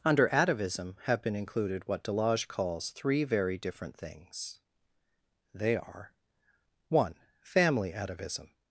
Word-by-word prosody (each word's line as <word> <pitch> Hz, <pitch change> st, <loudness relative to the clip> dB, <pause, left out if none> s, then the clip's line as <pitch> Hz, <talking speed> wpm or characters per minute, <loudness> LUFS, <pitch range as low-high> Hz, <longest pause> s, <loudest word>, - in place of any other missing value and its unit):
Under 155 Hz, -2 st, +7 dB
atavism 100 Hz, -, +2 dB
have 120 Hz, -3 st, +2 dB
been 115 Hz, -3 st, -2 dB
included 100 Hz, -2 st, -3 dB
what 100 Hz, -3 st, -3 dB
Delage 110 Hz, +2 st, +1 dB
calls 85 Hz, -2 st, -3 dB
three 140 Hz, +2 st, +1 dB
very 95 Hz, -9 st, 0 dB
different -, -, -8 dB
things. -, -, -10 dB, 0.9 s
They 110 Hz, +4 st, +1 dB
are: -, -, -13 dB, 0.7 s
one, -, -, +3 dB, 0.3 s
Family 140 Hz, -, +4 dB
atavism. 100 Hz, -4 st, -7 dB
105 Hz, 115 wpm, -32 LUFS, 95-130 Hz, 0.9 s, Under